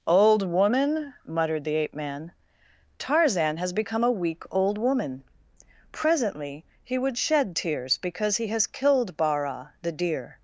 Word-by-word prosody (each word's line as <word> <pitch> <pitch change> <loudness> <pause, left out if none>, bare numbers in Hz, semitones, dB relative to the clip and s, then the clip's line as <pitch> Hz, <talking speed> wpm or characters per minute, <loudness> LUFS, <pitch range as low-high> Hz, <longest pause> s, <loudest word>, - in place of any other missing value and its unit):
"Old 210 +5 +6
woman," 260 - +1
muttered 160 -1 -1
the 155 +1 -2
ape 155 -1 -1
man. 150 +2 -7 0.7
"Tarzan 200 - +2
has 180 +1 -2
become 220 +3 -1
a 245 -1 +3
weak 170 -2 -3
old 195 +2 +1
woman. 215 - -1 0.7
Presently 195 - -1 0.2
he 255 0 -2
would 260 -1 -1
shed 275 - +1
tears 130 -6 0
because 195 +4 -1
he 225 0 -1
has 225 0 +2
killed 260 - +1
Bara, 145 -3 -2
the 170 0 -2
deer. 160 -6 -3
180 Hz, 145 wpm, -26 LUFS, 155-240 Hz, 0.7 s, Old